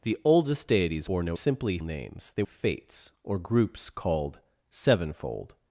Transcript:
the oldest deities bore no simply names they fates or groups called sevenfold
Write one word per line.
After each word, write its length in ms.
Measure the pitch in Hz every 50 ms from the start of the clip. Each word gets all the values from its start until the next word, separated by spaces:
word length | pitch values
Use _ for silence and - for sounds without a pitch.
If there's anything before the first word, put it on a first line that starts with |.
| _
the 140 | 117 107 - _
oldest 440 | 151 160 170 156 139 147 - -
deities 400 | - 117 98 90 82 80 78 76
bore 180 | - 95 90
no 160 | 85 85 82
simply 440 | 90 - 143 135 131 127 107 92 85
names 500 | 80 80 80 73 62 - - - - - _
they 60 | -
fates 720 | 101 - - _ - 104 76 - _ _ - - - - _ _ _
or 160 | - 101 92
groups 500 | 87 90 113 120 113 - - - - -
called 480 | _ - - 92 80 78 73 71 - - _ _ _ _ _ _
sevenfold 880 | - - - 143 123 90 85 78 76 _ - 64 57 50 50 - _ _ _ _